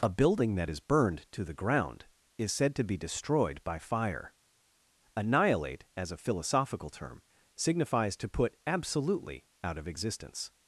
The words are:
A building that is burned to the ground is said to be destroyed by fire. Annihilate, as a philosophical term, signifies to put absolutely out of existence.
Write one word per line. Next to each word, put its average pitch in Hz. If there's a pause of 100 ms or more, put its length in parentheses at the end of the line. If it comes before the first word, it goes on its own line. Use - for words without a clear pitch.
A 113
building 131
that 82
is 76
burned 117
to 104
the 82
ground 95 (320)
is 110
said 139
to 127
be 98
destroyed 85
by 82
fire. 107 (840)
Annihilate, 107 (100)
as 92
a 85
philosophical 110
term, 120 (360)
signifies 131
to -
put -
absolutely 151 (140)
out 82
of 78
existence. - (160)